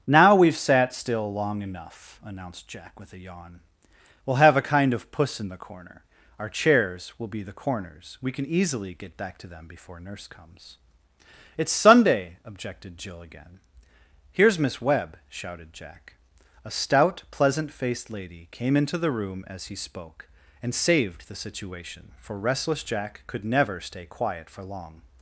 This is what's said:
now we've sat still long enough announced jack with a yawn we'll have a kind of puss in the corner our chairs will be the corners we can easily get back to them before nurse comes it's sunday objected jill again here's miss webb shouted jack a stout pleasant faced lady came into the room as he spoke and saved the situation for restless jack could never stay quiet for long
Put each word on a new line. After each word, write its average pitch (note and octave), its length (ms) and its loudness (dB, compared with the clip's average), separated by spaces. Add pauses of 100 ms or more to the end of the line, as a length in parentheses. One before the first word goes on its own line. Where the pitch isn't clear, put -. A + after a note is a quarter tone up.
now E3 260 8
we've F3 240 6
sat B2+ 380 4
still A2 360 -4
long G#2 300 -4
enough F2+ 600 -12
announced F#2 440 -14
jack - 320 -18
with G2 140 -18
a F#2 60 -16
yawn F2 400 -18 (680)
we'll B2+ 120 0
have D3 200 10
a C#3 40 4
kind C#3 340 4
of - 180 -6
puss - 280 -2
in G2+ 100 -6
the F2+ 80 -14
corner F2+ 440 -18 (360)
our G#2+ 100 -8
chairs G2+ 720 0
will A#2 100 -8
be G#2 140 -8
the F#2+ 100 -12
corners F#2+ 680 -8
we B2+ 100 -6
can C#3 140 -6
easily C#3 480 -2
get F2 240 -16
back F#2 200 -10
to G2 100 -18
them E2 200 -16
before E2+ 320 -18
nurse F#2+ 260 -14
comes - 520 -20 (800)
it's D#3 140 -2
sunday D3+ 760 6
objected G2 520 -14
jill F2 220 -14
again E2+ 400 -20 (720)
here's G3 260 4
miss C#3+ 220 -2
webb A2+ 380 0 (100)
shouted E2+ 460 -14
jack - 400 -20 (500)
a G#2+ 60 -14
stout - 600 2
pleasant C#3+ 400 0
faced A#2+ 400 -6
lady F2 420 -14
came C3+ 260 0
into D3 180 0
the D#3+ 160 -2
room F#2+ 360 -6
as F#2 180 -14
he G2+ 100 -12
spoke - 540 -16 (320)
and A#2+ 120 -6
saved A2+ 540 -2
the G2 80 -16
situation - 800 -14
for G2+ 240 -10
restless C3+ 440 -2
jack G#2+ 440 -6
could G#2 180 -10
never A2+ 360 0
stay F2+ 260 -14
quiet F2 420 -6
for - 140 -16
long F2 400 -14 (200)